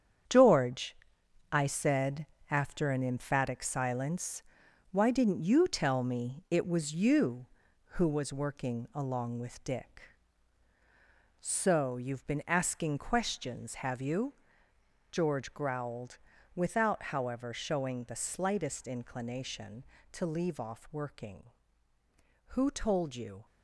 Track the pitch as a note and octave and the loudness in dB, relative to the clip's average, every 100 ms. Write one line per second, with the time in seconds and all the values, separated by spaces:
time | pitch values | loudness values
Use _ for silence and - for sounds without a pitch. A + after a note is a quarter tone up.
0 | _ _ _ B3 B3+ D3+ B2 B2+ - - | _ _ _ 10 10 10 6 -2 -10 -12
1 | - _ _ - - D3 C#3+ - D3+ C3+ | -20 _ _ -20 0 2 2 0 0 2
2 | C3+ C#3+ D#3 _ - D3 C#3 - D3 C3 | 0 -4 -10 _ -2 -2 -2 -2 0 2
3 | B2+ B2 - C#3 C3 B2+ - C3+ B2+ B2 | 0 -4 0 0 0 -4 -6 -2 -2 -2
4 | C#3 F3 - - - _ - _ _ F#3 | -2 -4 -6 -12 -16 _ -20 _ _ 2
5 | A3+ B3+ A3+ - E3 C#4 F4+ - D3 C3 | 4 4 4 2 4 6 4 2 2 2
6 | B2 B2 A#2+ C3+ _ E3+ F#3 E3+ D3 D#3 | 0 -2 -4 -8 _ 0 2 -2 -2 0
7 | A3 D4+ D#3+ B2 B2+ _ _ _ _ - | 4 4 2 -2 -14 _ _ _ _ 2
8 | E3+ D3 C#3 C3+ C#3+ - B2+ A#2+ A#2+ D3+ | 2 2 -2 -4 -4 -4 -4 -4 -6 -6
9 | C3+ B2+ A#2+ A#2+ A#2+ - - A#2+ - - | -4 -4 -4 -6 -8 -10 -6 -6 -8 -20
10 | - _ _ _ _ _ _ _ _ _ | -20 _ _ _ _ _ _ _ _ _
11 | _ _ _ _ - - G3 D#3+ C3 B2 | _ _ _ _ -6 0 4 4 2 -2
12 | B2 C3+ - D3 - F3 - - D#3+ C#3+ | -4 -6 -2 -4 0 0 0 -4 -4 -4
13 | - A#3+ A3+ - C3 A#2 A#2 - C3 B2 | 0 0 0 -6 -8 -10 -12 -8 -6 -4
14 | C3+ E3+ C4+ _ _ _ _ _ _ _ | -2 -2 -4 _ _ _ _ _ _ _
15 | _ - D#3 C#3 A#2+ - C#3+ B2+ A#2+ A#2+ | _ 0 0 0 -6 -6 -4 -2 -4 -8
16 | B2 - - - - - F3 A3+ A3 F#3+ | -12 -16 -20 -20 -12 -4 -2 2 2 0
17 | - C#3+ B2 A#2+ A#2+ A#2 - D3+ C3 B2 | -4 -2 -2 -4 -8 -8 -2 -2 -2 -4
18 | A#2+ A#2+ - - F#3 G3+ D3+ - - B2 | -8 -8 -6 -2 -2 0 -2 -6 -8 -8
19 | A#2+ B2+ A#2+ B2 C3 - G#2 A2+ - - | -8 -8 -6 -6 -8 -10 -12 -14 -18 -20
20 | _ - F3 D#3 F3+ D3+ A2+ A2+ - D3+ | _ -6 -4 -2 -4 -4 -8 -10 -12 -10
21 | D3 - A2 F2+ A#2 _ _ _ _ _ | -10 -10 -16 -16 -20 _ _ _ _ _
22 | _ _ _ _ _ - C#4 - A3+ F#3+ | _ _ _ _ _ 0 0 0 0 0
23 | D#3+ A#2+ G#2 G2 - _ | 0 -8 -10 -12 -20 _